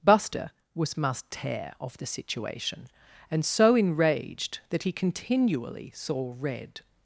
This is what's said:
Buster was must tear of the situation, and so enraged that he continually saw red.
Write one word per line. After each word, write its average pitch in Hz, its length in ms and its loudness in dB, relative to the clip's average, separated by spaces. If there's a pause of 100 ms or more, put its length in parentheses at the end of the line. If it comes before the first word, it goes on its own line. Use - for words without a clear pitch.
Buster - 480 6 (220)
was 165 240 -2
must 139 320 -2
tear 113 500 -8
of 135 180 -10
the 139 80 -10
situation, - 840 -8 (420)
and 160 160 0
so 226 300 6
enraged 160 840 0 (100)
that 170 140 -2
he 185 80 0
continually 185 1000 -2
saw 131 440 -6
red. 131 440 -6 (240)